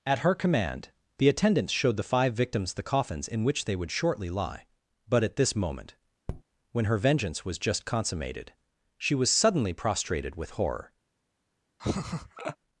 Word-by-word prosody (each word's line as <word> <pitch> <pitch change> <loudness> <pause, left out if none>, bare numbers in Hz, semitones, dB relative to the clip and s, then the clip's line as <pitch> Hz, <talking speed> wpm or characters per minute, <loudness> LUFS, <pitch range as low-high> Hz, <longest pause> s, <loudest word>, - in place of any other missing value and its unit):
At 135 0 +2
her 180 +3 +4
command, 175 - 0 0.3
the 140 - +8
attendants 205 +8 +3
showed 125 -6 +3
the 105 - -5
five 130 0 +3
victims 115 -5 -1
the - - -7
coffins 120 - -1
in 110 -1 -3
which 140 +4 +1
they 100 - -1
would 90 -3 -6
shortly 160 - -1
lie; 100 +2 -5 0.4
but 120 -2 +4
at 110 - -2
this 135 -4 +3
moment, 85 -11 -5 0.8
when 115 -2 0
her 110 +1 +2
vengeance 135 - +1
was - - -5
just - - -1
consummated, 65 - -4 0.5
she 145 - +1
was 130 -3 +4
suddenly 155 - +5
prostrated - - -2
with - - -9
horror. - - -4
120 Hz, 155 wpm, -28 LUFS, 100-140 Hz, 0.8 s, the